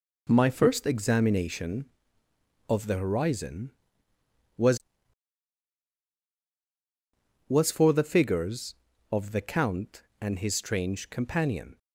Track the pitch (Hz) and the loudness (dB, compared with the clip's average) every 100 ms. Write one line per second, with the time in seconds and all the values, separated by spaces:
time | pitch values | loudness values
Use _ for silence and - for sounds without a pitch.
0 | _ _ - 120 127 - 247 269 - 123 | _ _ 2 4 4 4 2 4 -2 -2
1 | 104 117 113 98 87 - 85 107 139 _ | 2 2 4 2 -2 -6 -6 -8 -10 _
2 | _ _ _ _ _ _ - 107 107 95 | _ _ _ _ _ _ -2 -2 0 -2
3 | 95 107 160 107 73 80 131 _ _ _ | 0 0 0 -2 -6 -10 -10 _ _ _
4 | _ _ _ _ _ - 120 123 _ _ | _ _ _ _ _ 2 2 2 _ _
5 | _ _ _ _ _ _ _ _ _ _ | _ _ _ _ _ _ _ _ _ _
6 | _ _ _ _ _ _ _ _ _ _ | _ _ _ _ _ _ _ _ _ _
7 | _ _ _ _ _ 135 160 - 160 147 | _ _ _ _ _ 0 2 4 4 4
8 | 151 180 123 87 85 123 - - _ _ | 2 2 2 0 -2 -8 -12 -18 _ _
9 | _ 107 101 104 - 170 123 90 110 - | _ -4 -2 -6 -2 -2 0 -2 -8 -16
10 | _ _ 107 95 104 - - 101 92 98 | _ _ -6 -4 -4 -4 -4 -2 -2 -6
11 | - - 123 170 156 87 - - _ | -8 -8 -4 -2 -2 -4 -10 -20 _